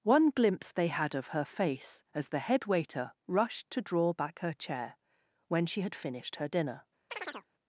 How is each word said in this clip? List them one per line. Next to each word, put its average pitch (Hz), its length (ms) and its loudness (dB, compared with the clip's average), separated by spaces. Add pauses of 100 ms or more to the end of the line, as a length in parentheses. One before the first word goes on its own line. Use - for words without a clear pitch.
One 294 280 8
glimpse 214 400 2
they 170 160 0
had 151 260 -2
of 135 140 -4
her 147 180 0
face - 580 -4 (120)
as 151 140 -4
the 147 100 -2
head 254 260 0
waiter 160 480 -2 (140)
rushed 208 420 -2
to 247 140 -4
draw 170 300 2
back 156 260 -4
her 170 140 -4
chair 123 440 -8 (500)
when 170 200 2
she 196 140 -4
had 190 120 -4
finished - 440 -8
her 147 100 -4
dinner. 143 380 -2 (840)